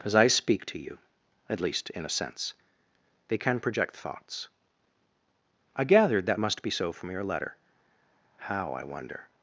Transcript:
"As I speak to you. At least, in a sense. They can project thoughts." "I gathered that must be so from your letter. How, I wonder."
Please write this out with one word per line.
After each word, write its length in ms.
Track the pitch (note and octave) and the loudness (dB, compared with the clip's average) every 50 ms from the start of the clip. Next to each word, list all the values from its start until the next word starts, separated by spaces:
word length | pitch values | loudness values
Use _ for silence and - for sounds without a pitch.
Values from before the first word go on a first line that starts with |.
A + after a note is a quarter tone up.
| - | -2
"As 120 | G#2+ G2+ | 4 6
I 100 | A2 A2+ | 6 8
speak 400 | B2+ - - - - A2 F2+ - | 8 6 4 4 2 0 0 0
to 120 | - - D#2+ | -10 -12 -10
you. 180 | C#2 C#2 C#2+ - _ _ _ _ _ _ _ _ _ | -10 -12 -14 -16 _ _ _ _ _ _ _ _ _
At 140 | - - F2 | -6 -4 -2
least, 300 | F2 E2 D2 - - - | -2 -2 -2 -4 -8 -8
in 140 | - F2+ D#2+ | -8 -6 -6
a 100 | D2+ - | -4 -4
sense. 400 | - D#2 B1 A1+ - - - - _ _ _ _ _ _ _ _ _ _ _ _ _ _ | -4 -4 -6 -6 -10 -10 -10 -12 _ _ _ _ _ _ _ _ _ _ _ _ _ _
They 100 | - A2+ | -4 -2
can 220 | G#2 - C3 B2 A#2+ | 0 2 0 0 2
project 360 | - B2 G#2+ A2+ F#2 - - | 0 0 2 2 0 0 -2
thoughts." 540 | - - D2 C2 - _ - - - - - _ _ _ _ _ _ _ _ _ _ _ _ _ _ _ _ _ _ _ _ _ _ _ _ _ | -12 -10 -10 -10 -10 _ -14 -12 -12 -12 -14 _ _ _ _ _ _ _ _ _ _ _ _ _ _ _ _ _ _ _ _ _ _ _ _ _
"I 80 | - C3+ | -2 4
gathered 420 | C3 F#3+ G#3+ A3 D#3+ A2+ G2 F2+ | 6 8 8 8 6 4 2 2
that 140 | G2+ G2+ | 2 0
must 260 | G#2 G#2+ G#2+ - - - | 2 0 -2 -2 -2 -4
be 80 | A2 | -6
so 220 | - - F#2+ E2+ E2 | -4 -2 -4 -4 -4
from 180 | - - F2 | -6 -8 -8
your 140 | F#2 F#2 G2+ | -6 -6 -4
letter. 320 | G2 F2 D2+ - - - _ _ _ _ _ _ _ _ _ _ _ _ _ _ _ _ | -4 -4 -4 -4 -6 -10 _ _ _ _ _ _ _ _ _ _ _ _ _ _ _ _
How, 340 | _ - - G2+ G2 F#2 D2+ | _ -8 -6 -4 -4 -4 -4
I 140 | C2 B1 - | -6 -8 -8
wonder." 420 | C#2 C#2+ C#2+ B1+ B1+ - - - _ _ _ | -8 -10 -10 -10 -10 -12 -14 -14 _ _ _